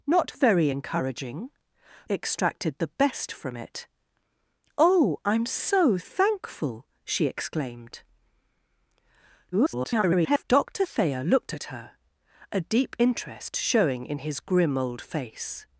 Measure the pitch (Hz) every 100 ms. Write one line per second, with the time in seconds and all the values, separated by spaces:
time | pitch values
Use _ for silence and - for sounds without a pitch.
0 | - 359 - - 240 180 151 135 - 175
1 | 135 127 127 143 254 _ _ _ _ -
2 | _ 196 - - 180 - 170 - 160 -
3 | 269 - - - 135 120 - - - _
4 | _ _ _ _ _ _ _ - 339 381
5 | 220 147 202 226 233 - - 392 320 185
6 | - - 403 415 - - 143 113 _ _
7 | - - 147 - - 160 131 120 117 -
8 | _ _ _ _ _ _ _ _ _ _
9 | _ _ _ _ _ 180 269 - 254 233
10 | 190 180 165 285 _ 240 - - 381 -
11 | 170 131 139 247 - - - 123 113 _
12 | _ _ _ _ - 196 165 226 262 -
13 | 247 233 - 113 - - - 226 160 127
14 | 123 147 147 139 - 180 165 135 127 120
15 | - 156 120 - - - -